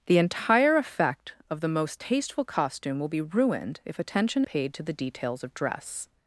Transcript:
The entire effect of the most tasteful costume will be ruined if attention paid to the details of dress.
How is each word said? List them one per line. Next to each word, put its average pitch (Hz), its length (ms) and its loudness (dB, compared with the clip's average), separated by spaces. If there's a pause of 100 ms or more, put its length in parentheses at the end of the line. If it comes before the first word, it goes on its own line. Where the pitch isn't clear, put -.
The 180 100 8
entire 233 600 4
effect - 560 0 (160)
of 156 120 -6
the 165 60 -2
most 156 320 0
tasteful 277 440 -2
costume 139 560 -2
will 147 80 -2
be 156 140 -2
ruined 160 640 0
if - 140 -8
attention 226 460 0
paid 143 300 -2
to - 80 -10
the 160 100 -4
details 127 520 -4
of 131 100 -12
dress. - 540 -6 (180)